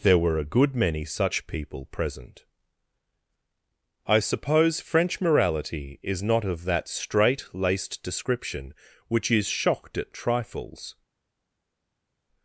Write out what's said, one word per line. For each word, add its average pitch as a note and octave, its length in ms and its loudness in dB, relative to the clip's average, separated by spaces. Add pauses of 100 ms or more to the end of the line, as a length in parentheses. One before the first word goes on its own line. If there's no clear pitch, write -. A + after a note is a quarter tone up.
There F#2+ 140 6
were E2 220 2
a D2 60 -2
good C3 300 2
many E2 300 0
such - 400 -2
people D2 400 -8
present. C#2+ 600 -8 (1600)
I G#2+ 120 4
suppose D#3 600 2
French E3+ 400 0
morality D#2+ 800 0
is F#2 220 -4
not A2+ 200 2
of F2 220 -4
that F2 240 0
straight A2+ 640 0
laced F#2+ 500 -2
description D2+ 720 -6 (360)
which A2+ 220 0
is A2 160 4
shocked - 520 -2
at - 160 -6
trifles. - 840 -6 (1500)